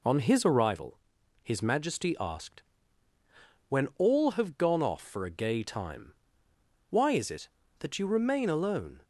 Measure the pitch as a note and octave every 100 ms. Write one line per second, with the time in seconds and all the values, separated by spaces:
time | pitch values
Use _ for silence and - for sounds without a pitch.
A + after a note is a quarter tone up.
0 | A#2 C#3 A#2 B3+ G3+ B2+ A2 F#2+ B1+ -
1 | _ _ _ _ - A2+ A2 C#3 D#3+ -
2 | F3 D#3+ F#2 D#2+ - - _ _ _ _
3 | _ _ _ - - _ _ C3+ C#3+ -
4 | F#3+ C#4+ D4+ A#3 G3+ - E3+ E3+ C#3 D#2+
5 | - G2+ F#2 E2+ A2+ A2+ G#2+ A2 F2 C2+
6 | - _ _ _ _ _ _ _ _ G3+
7 | C#4+ G#3+ G2+ D2+ - _ _ _ C#3 -
8 | G3 A3 A#3+ C#4 A3+ D#3 G3 F#3 D#2 C2+